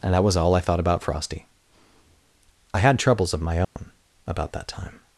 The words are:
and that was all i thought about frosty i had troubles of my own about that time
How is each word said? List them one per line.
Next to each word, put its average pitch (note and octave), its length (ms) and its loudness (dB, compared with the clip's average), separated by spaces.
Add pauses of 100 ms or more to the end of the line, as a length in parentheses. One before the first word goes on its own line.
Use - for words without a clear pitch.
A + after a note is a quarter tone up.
and F#2+ 120 0
that F#2 100 4
was G2 120 2
all F2 200 4
i F2+ 60 2
thought F2 180 0
about F2 240 0
frosty D2+ 420 -6 (1300)
i G#2 60 0
had B2+ 180 4
troubles A2 360 2
of E2 80 -4
my E2 180 -2
own - 320 -4 (360)
about - 260 -6
that - 140 -10
time - 340 -14 (160)